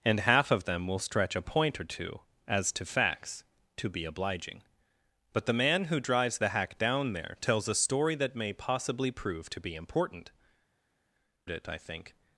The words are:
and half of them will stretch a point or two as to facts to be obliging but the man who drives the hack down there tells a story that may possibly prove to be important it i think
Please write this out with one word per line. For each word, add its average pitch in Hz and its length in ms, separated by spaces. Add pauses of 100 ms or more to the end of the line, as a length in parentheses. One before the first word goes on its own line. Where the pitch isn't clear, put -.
and 107 180
half 127 300
of 107 120
them 90 240
will 95 120
stretch - 360
a 92 60
point 156 380
or - 40
two - 380 (260)
as 98 260
to - 120
facts - 580 (340)
to - 120
be 87 140
obliging 90 600 (720)
but 113 120
the 120 80
man 147 320
who 156 140
drives 123 400
the 104 100
hack 98 280
down 127 360
there 82 260
tells 110 280
a 107 80
story 151 400
that 135 200
may 110 160
possibly 127 600
prove 85 400
to - 100
be 85 140
important 85 560 (1200)
it 82 180
i 80 100
think 80 360 (240)